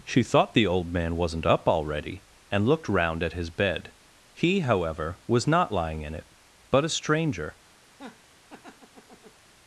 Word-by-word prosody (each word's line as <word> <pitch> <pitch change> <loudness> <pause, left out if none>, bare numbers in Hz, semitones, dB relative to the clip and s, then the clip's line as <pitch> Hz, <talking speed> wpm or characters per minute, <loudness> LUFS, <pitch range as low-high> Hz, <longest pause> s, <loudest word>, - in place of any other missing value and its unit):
She - - +2
thought - - +3
the - - +5
old 85 -1 -1
man 85 -1 -2
wasn't 80 -2 -3
up - - +3
already, 75 -1 -1 0.3
and 100 +1 +1
looked 155 +2 +1
round 85 -4 +1
at 85 -1 -3
his 85 -1 -7
bed; 85 - -2 0.4
he, 185 +4 +2
however, 85 - -1
was 120 +2 +2
not 175 +4 +3
lying 80 -2 -3
in 75 +1 -10
it, - - -12 0.4
but 130 +2 +4
a 165 - -2
stranger. 155 - -1
85 Hz, 150 wpm, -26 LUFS, 80-130 Hz, 0.4 s, the